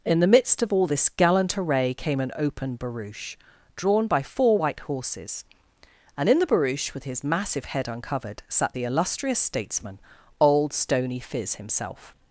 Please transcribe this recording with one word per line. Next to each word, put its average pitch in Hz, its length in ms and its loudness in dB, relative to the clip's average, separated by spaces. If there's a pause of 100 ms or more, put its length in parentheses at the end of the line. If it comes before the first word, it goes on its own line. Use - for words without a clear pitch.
In 165 140 4
the 175 80 6
midst 240 360 6
of 214 100 0
all 190 140 4
this 147 220 0
gallant 185 480 2
array 135 360 2
came 139 260 -2
an 131 180 -2
open 139 380 -2
barouche, 117 600 -10 (400)
drawn 208 320 2
by 143 160 0
four 233 340 2
white 156 260 0
horses; - 640 -8 (720)
and 143 120 2
in 285 100 6
the 370 80 2
barouche, 143 460 0
with - 120 -12
his 127 180 -8
massive 156 420 -4
head - 240 -4
uncovered, 117 600 -8
sat - 260 -2
the 123 120 -4
illustrious 175 540 -2
statesman, 101 600 -6 (420)
Old 147 320 4
Stony 127 460 -2
Phiz - 380 -6
himself. - 580 -10 (160)